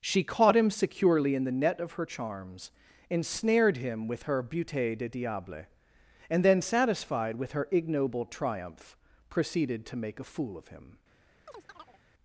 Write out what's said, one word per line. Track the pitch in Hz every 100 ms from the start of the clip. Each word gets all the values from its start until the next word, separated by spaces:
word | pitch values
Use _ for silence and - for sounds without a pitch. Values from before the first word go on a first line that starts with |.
She | - 196
caught | - - 220 220
him | 220
securely | - 196 - 185 160 143
in | 135
the | 131
net | 127 151 180
of | 175
her | -
charms, | 160 - 113 98 92 92 - _ _ _ _
ensnared | 170 160 - 220 226 220 135
him | 127 110 110
with | 120
her | - 135
beauté | 120 165 160 143 120 113
de | 120
diable, | 123 120 101 90 78 80 _ _ _ _ _ -
and | 170
then, | 190 190
satisfied | - 233 254 202 - 127 113 113
with | 127
her | 151 -
ignoble | 180 165 151 135 123 117
triumph, | - 139 104 87 80 - - _ _ _
proceeded | - 151 175 135 113 113
to | 127
make | 110 107
a | -
fool | - 127
of | 85 -
him. | 80 67 - _ _ _ _ - 480 - - 330 - _ _